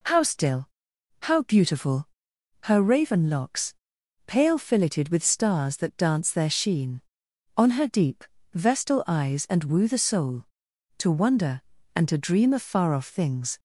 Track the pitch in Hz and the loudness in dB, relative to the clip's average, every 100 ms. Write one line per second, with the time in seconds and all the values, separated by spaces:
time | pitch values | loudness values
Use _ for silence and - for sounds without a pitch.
0 | - 339 302 - 147 131 135 _ _ _ | 2 0 0 0 -2 -2 -6 _ _ _
1 | _ _ - 320 254 214 175 147 143 135 | _ _ 0 0 4 4 4 0 -2 -2
2 | - _ _ _ _ _ - 208 196 262 | -6 _ _ _ _ _ 0 2 4 2
3 | 311 196 156 147 131 - - _ _ _ | 2 0 0 -2 -4 -8 -8 _ _ _
4 | _ _ - 233 311 330 - 220 165 - | _ _ -4 2 2 0 0 0 0 0
5 | 147 170 - - 220 175 139 - 165 - | -2 0 -2 0 0 0 -2 -4 -8 -2
6 | 170 156 - - 156 - 214 165 131 127 | 0 0 -2 -2 -2 -2 -2 -2 -4 -8
7 | _ _ _ _ _ - 240 240 285 220 | _ _ _ _ _ 2 2 2 0 2
8 | 147 - - - _ 175 202 269 - 277 | 0 -2 -20 -20 _ -2 0 0 -2 -2
9 | - 160 139 139 - 180 147 165 220 254 | 0 -2 0 -4 -2 -2 0 0 0 0
10 | - 202 135 123 - _ _ _ _ _ | -2 -2 -2 -6 -12 _ _ _ _ _
11 | 185 156 226 254 156 131 _ - _ - | -2 2 2 2 0 -4 _ -20 _ -2
12 | 165 156 - 185 247 269 - 196 175 143 | 0 0 0 2 2 0 -2 -2 0 -2
13 | - - 151 127 123 - | -4 -4 -4 -4 -8 -10